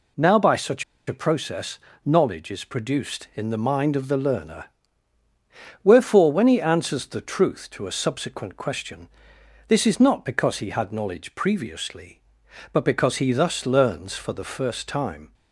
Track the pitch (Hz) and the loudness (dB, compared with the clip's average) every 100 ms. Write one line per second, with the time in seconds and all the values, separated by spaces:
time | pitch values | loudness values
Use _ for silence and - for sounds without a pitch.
0 | _ - 160 214 190 120 - 131 - _ | _ 2 4 6 4 2 -2 -8 -8 _
1 | - 127 160 160 - 90 - - _ _ | -10 -4 -2 -2 -4 -8 -10 -14 _ _
2 | 143 165 139 82 - 98 - 120 110 139 | 2 4 4 -2 -10 -12 -8 -8 -4 -4
3 | 107 - - - 110 113 120 139 147 143 | -4 -12 -12 -8 -4 -2 0 0 0 -2
4 | 135 139 139 120 78 78 - _ _ _ | -2 -2 0 -2 -4 -16 -18 _ _ _
5 | _ _ _ _ _ - - - 190 247 | _ _ _ _ _ -20 -20 -2 6 6
6 | - 208 160 151 247 240 156 165 - 139 | 8 6 6 6 4 4 2 0 0 -6
7 | - 110 - - 160 - - - 95 - | -6 -10 -8 0 0 0 -16 -10 -8 -4
8 | 160 135 - - 110 - - 131 - - | -4 -4 -12 -10 -12 -8 -8 -8 -10 -18
9 | - _ _ _ _ _ _ 220 233 - | -20 _ _ _ _ _ _ 2 4 4
10 | 269 220 - - 139 - 101 117 98 107 | 4 4 -4 0 0 -2 -6 -4 -4 -4
11 | 104 85 - - 190 208 110 78 - - | -6 -8 -12 -4 -2 -2 -6 -10 -12 -12
12 | 87 _ _ _ _ - - 156 139 127 | -20 _ _ _ _ -20 -4 0 0 0
13 | 135 - 131 123 170 - 127 131 127 80 | 0 0 0 0 0 -2 0 2 2 0
14 | 101 - - 107 92 - 131 - - 143 | -10 -10 -8 -8 -10 -6 -6 -6 -8 -6
15 | 123 73 76 _ _ | -6 -8 -18 _ _